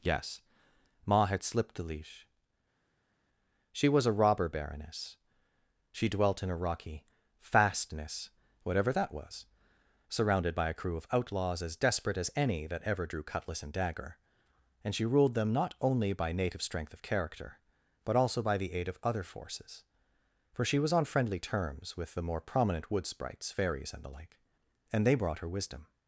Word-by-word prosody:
Yes, - - -1 0.6
Ma 105 +1 +6
had 95 -1 -1
slipped 115 -1 +1
the 90 - -6
leash. 80 -1 -11 1.4
She 145 - +4
was 145 -3 +6
a 115 - +5
robber 105 -4 +5
baroness; 75 0 -8 0.7
she 115 - 0
dwelt 100 -1 +2
in 95 - -3
a 90 - -1
rocky 85 -2 -5 0.3
"fastness" 75 +1 +2 0.3
whatever 100 +8 +2
that - - 0
was - - -11 0.6
surrounded 95 -6 +2
by 80 -2 +1
a 80 - -3
crew 90 -2 -4
of 80 +1 -9
outlaws 95 -8 0
as 80 -1 -5
desperate 85 - +3
as 90 -1 0
any 115 - +1
that 85 +1 -6
ever 100 -5 -1
drew 75 -1 -6
cutlass - - -6
and 75 0 -11
dagger, 90 -2 -4 0.6
and 105 - -3
she 110 - 0
ruled 140 +1 +5
them 110 -1 +2
not - - +1
only 125 -6 +3
by 85 -3 -2
native 90 0 -2
strength 75 - -3
of - - -18
character, - - -4 0.4
but - - 0
also 125 -1 +4
by 105 -2 +2
the 95 -2 -4
aid 90 0 -3
of 90 - -6
other 115 -4 0
forces, - - -11 0.7
for 125 - 0
she 145 - +3
was 155 +3 +2
on 165 -3 +5
friendly 120 -10 +1
terms 90 -3 -4
with 85 -2 -8
the 90 - -3
more 85 -1 -3
prominent 100 -4 0
wood - - 0
sprites, - - -4
fairies, - - -2
and - - -14
the 65 - -12
like, 70 +5 -17 0.5
and 110 -1 +2
they 130 +3 +7
brought 85 - -1
her 85 - -7
wisdom. 95 -4 -5
95 Hz, 175 wpm, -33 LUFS, 85-110 Hz, 1.4 s, they